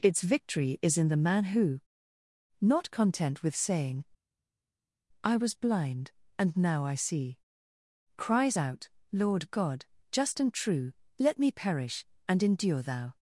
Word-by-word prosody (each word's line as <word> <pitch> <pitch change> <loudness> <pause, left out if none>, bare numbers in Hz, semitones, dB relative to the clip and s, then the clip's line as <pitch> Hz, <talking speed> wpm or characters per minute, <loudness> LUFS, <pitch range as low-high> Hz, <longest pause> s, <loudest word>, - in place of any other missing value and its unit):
Its 195 -4 +5
victory 155 - 0
is 170 -2 +4
in 160 -2 +4
the 155 - +2
man 175 +7 +3
who, 190 - +1 0.8
not 270 - +3
content 175 -9 0
with 160 -3 -1
saying, 140 -8 -1 1.2
'I 225 +3 +3
was 230 -1 +1
blind 145 - -2 0.3
and 190 -3 +1
now 165 -5 +2
I 140 0 -2
see,' 130 -3 -3 0.8
cries 245 0 +2
out, 135 -8 -3 0.2
'Lord 200 -5 0
God, 155 - -3 0.3
just 275 +2 +1
and 255 -4 +2
true, 135 - -1 0.2
let 285 +1 +2
me 280 -1 +4
perish, 140 - -4 0.2
and 185 +2 +3
endure 190 -9 +2
thou! 125 0 -6
175 Hz, 140 wpm, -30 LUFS, 140-210 Hz, 1.2 s, Its